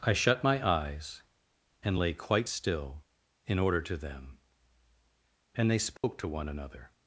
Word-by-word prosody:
I 110 - +5
shut 125 +5 +4
my 135 -4 +4
eyes, 75 -3 -1 0.6
and 100 -3 +1
lay 85 -2 +1
quite - - +1
still, 75 -1 -3 0.5
in 95 - +1
order 90 -3 +3
to 90 +2 -5
them, 70 -3 -12 1.2
and 115 -1 +3
they 115 -1 +4
spoke 110 - -2
to - - -4
one 75 -1 -5
another. 70 -1 -11
85 Hz, 155 wpm, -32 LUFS, 75-105 Hz, 1.2 s, I